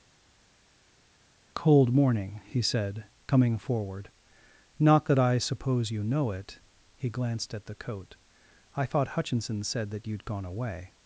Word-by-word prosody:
"Cold 140 Hz, -6 st, +6 dB
morning," 110 Hz, -7 st, +2 dB
he 120 Hz, +3 st, -2 dB
said, 105 Hz, -1 st, -1 dB, 0.2 s
coming 125 Hz, -4 st, +4 dB
forward. 100 Hz, -5 st, -5 dB, 0.7 s
"Not 155 Hz, 0 st, +6 dB
that 145 Hz, -4 st, +4 dB
I 125 Hz, -1 st, +4 dB
suppose 125 Hz, -2 st, -1 dB
you 110 Hz, -2 st, -4 dB
know 130 Hz, +4 st, 0 dB
it." 95 Hz, 0 st, -10 dB, 0.4 s
He 125 Hz, -, -4 dB
glanced 115 Hz, -1 st, -4 dB
at 105 Hz, -2 st, -10 dB
the 105 Hz, -, -11 dB
coat. 100 Hz, -3 st, -11 dB, 0.6 s
"I 140 Hz, -1 st, 0 dB
thought 135 Hz, 0 st, 0 dB
Hutchinson 120 Hz, -9 st, -3 dB
said 110 Hz, 0 st, -3 dB
that 105 Hz, 0 st, -9 dB
you'd 105 Hz, -2 st, -7 dB
gone 100 Hz, -4 st, -6 dB
away." 95 Hz, -1 st, -8 dB
115 Hz, 140 wpm, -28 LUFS, 105-130 Hz, 0.7 s, Cold